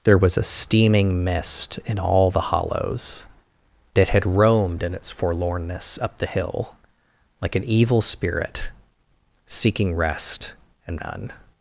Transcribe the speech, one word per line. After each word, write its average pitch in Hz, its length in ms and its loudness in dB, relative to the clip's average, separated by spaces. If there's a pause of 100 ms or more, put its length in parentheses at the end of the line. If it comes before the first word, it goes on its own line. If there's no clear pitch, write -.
There 101 140 6
was 90 180 4
a 110 80 0
steaming 104 800 4
mist - 640 -2
in 104 140 -4
all 92 320 2
the - 160 -2
hollows, - 760 -4 (720)
it 95 120 4
had 101 140 2
roamed 98 580 2
in 87 120 -6
its - 160 -6
forlornness 87 920 -4
up - 180 -8
the - 80 -2
hill, - 520 -6 (640)
like - 160 -4
an 98 80 -2
evil 113 360 4
spirit, - 680 -4 (800)
seeking 101 500 0
rest - 580 -2 (320)
and - 140 -8
none. - 340 -12 (280)